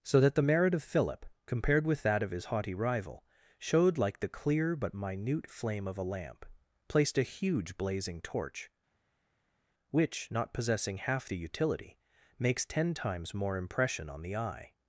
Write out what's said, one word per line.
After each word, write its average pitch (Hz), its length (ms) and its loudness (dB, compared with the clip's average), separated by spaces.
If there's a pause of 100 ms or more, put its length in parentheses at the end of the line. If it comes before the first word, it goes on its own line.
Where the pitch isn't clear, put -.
So - 160 6
that 139 160 6
the 156 60 6
merit 160 360 4
of 156 80 -2
Philip, - 440 0 (200)
compared 143 380 4
with 156 180 2
that 107 200 4
of 98 80 -2
his 90 160 -4
haughty 101 280 -2
rival, 104 500 -4 (340)
showed 170 400 4
like 101 220 0
the 98 80 -2
clear 156 480 0
but 110 180 -4
minute 101 560 -4
flame 104 380 -4
of 95 100 -4
a 92 60 -2
lamp, 90 400 -6 (420)
placed 147 320 2
a 127 60 2
huge 160 520 -2
blazing 95 440 -4
torch, - 500 -6 (1200)
which, - 420 0
not 117 220 -2
possessing 110 440 0
half - 320 -4
the 95 100 -2
utility, 92 600 -2 (400)
makes 123 280 0
ten 165 280 0
times 90 400 -4
more 98 240 0
impression 90 520 -2
on 73 120 -10
the 90 140 -6
eye. 98 380 -6 (160)